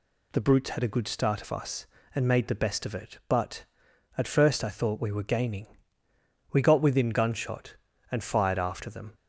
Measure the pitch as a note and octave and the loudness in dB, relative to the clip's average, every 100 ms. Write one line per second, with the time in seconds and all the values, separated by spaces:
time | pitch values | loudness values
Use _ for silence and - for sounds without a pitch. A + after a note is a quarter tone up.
0 | _ _ _ C3 A2 C3+ - - A2+ A#2+ | _ _ _ -2 4 4 4 -4 -2 -2
1 | G#2+ - A#2 G#2 - - - - - _ | -4 -2 -2 -2 -6 -8 -8 -12 -14 _
2 | _ C#3+ B2 B2+ A#2+ A2+ G#2+ - A2 G#2 | _ -2 2 2 2 -2 -2 -2 -6 -8
3 | - - _ B2 - - - _ _ _ | -12 -20 _ 0 0 -10 -18 _ _ _
4 | _ - B2+ - D3 - A2 - A2+ G#2+ | _ -6 0 4 4 4 -4 -2 -2 -2
5 | G#2+ G#2 G2 A#2 B2 G2+ G#2+ - _ _ | -4 -4 -2 -2 -2 -4 -10 -20 _ _
6 | _ _ _ _ _ C#3+ C3 D#3 D3 C3 | _ _ _ _ _ 2 6 6 4 2
7 | A#2 A2+ A2+ A2+ - G2 - - _ _ | 2 0 -2 -2 -8 -10 -12 -20 _ _
8 | _ A#2+ - A2+ F#2+ F#2 F2+ F2+ - G2+ | _ -8 0 2 2 0 -2 -6 -12 -12
9 | G#2+ - | -14 -16